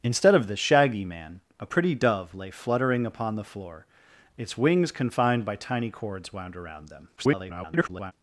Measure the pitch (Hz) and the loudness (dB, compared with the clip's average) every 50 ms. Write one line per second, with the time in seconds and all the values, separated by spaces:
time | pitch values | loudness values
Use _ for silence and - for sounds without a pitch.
0 | - 120 120 - - 190 202 165 113 98 104 - - - 147 143 143 135 113 101 | 0 0 0 6 6 8 8 6 4 2 -6 -4 4 6 6 6 6 4 2 -4
1 | 98 90 85 85 80 78 85 92 _ _ _ - 113 - - 175 170 180 151 120 | -6 -6 -8 -10 -12 -14 -16 -18 _ _ _ -16 -12 -2 0 0 2 2 2 4
2 | 127 120 107 95 90 82 92 95 95 95 - - - 120 120 123 131 127 127 123 | 4 2 2 2 -4 -10 -12 -12 -12 -12 -14 -8 -2 0 0 2 2 2 2 0
3 | 120 113 - - 113 113 107 107 101 - - 104 95 87 82 78 - _ _ _ | 0 -4 -4 -6 -6 -4 -4 -6 -8 -10 -12 -12 -12 -12 -14 -16 -20 _ _ _
4 | _ _ - _ _ _ _ - 117 - - - 123 156 180 180 175 156 - - | _ _ -20 _ _ _ _ -12 -12 -10 -2 2 4 4 6 4 2 0 0 -4
5 | 127 117 - - 123 120 123 120 107 107 104 - - - 127 120 117 113 - - | -4 -2 2 2 4 4 4 2 0 -4 -6 -6 -6 -4 -4 -4 -4 -4 -6 -8
6 | 117 104 98 95 85 - - 98 90 90 87 90 87 82 80 78 76 76 78 73 | -10 -8 -8 -10 -12 -12 -12 -12 -12 -12 -12 -12 -14 -14 -14 -16 -16 -18 -20 -20
7 | 78 - _ - - 131 151 95 92 92 85 85 92 - - 165 - - 90 90 | -20 -20 _ 0 0 0 0 0 -4 -10 -10 -10 -10 -2 0 -2 0 0 -4 -8
8 | 95 95 - _ | -10 -10 -12 _